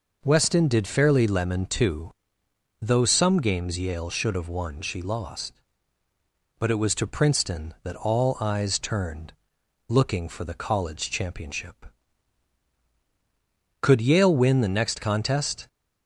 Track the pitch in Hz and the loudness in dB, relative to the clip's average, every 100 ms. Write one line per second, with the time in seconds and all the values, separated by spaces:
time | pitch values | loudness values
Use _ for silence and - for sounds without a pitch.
0 | _ _ 135 156 - 170 160 117 101 - | _ _ 2 2 4 2 4 2 0 2
1 | 147 139 113 95 90 90 92 - 113 78 | 4 4 4 2 0 -2 -4 0 0 0
2 | 82 - _ _ _ _ _ _ 107 123 | -10 -16 _ _ _ _ _ _ 0 2
3 | 120 - 180 190 117 90 87 87 92 85 | 4 4 4 4 2 0 -2 -4 -4 -4
4 | 85 - 113 92 85 87 85 76 78 92 | -6 -2 -2 -2 -4 -6 -6 -8 -8 -6
5 | 90 113 85 78 - _ _ _ _ _ | -4 -6 -6 -10 -12 _ _ _ _ _
6 | _ _ _ _ _ _ 113 110 107 - | _ _ _ _ _ _ -2 2 0 0
7 | 107 - 151 143 - 85 80 - 92 - | -4 2 2 2 -2 -4 -8 -10 -12 -6
8 | 107 113 131 131 107 104 101 - - 107 | 0 2 2 0 -2 -2 -2 -4 -4 -4
9 | 90 78 80 _ _ _ _ _ - 120 | -4 -8 -14 _ _ _ _ _ 0 2
10 | 131 92 85 - 82 82 - 104 82 80 | 2 -2 -6 -8 -10 -8 -2 0 -2 -6
11 | - - 90 - 78 - 87 - - _ | -8 -4 -6 -6 -10 -10 -12 -18 -20 _
12 | _ _ _ _ _ _ _ _ _ _ | _ _ _ _ _ _ _ _ _ _
13 | _ _ _ _ _ _ _ _ - 127 | _ _ _ _ _ _ _ _ 4 4
14 | 117 170 196 147 127 135 104 98 113 - | 6 4 4 4 4 4 2 0 -2 -4
15 | 110 104 107 143 147 - - _ _ _ | -2 -2 0 -2 -2 -8 -14 _ _ _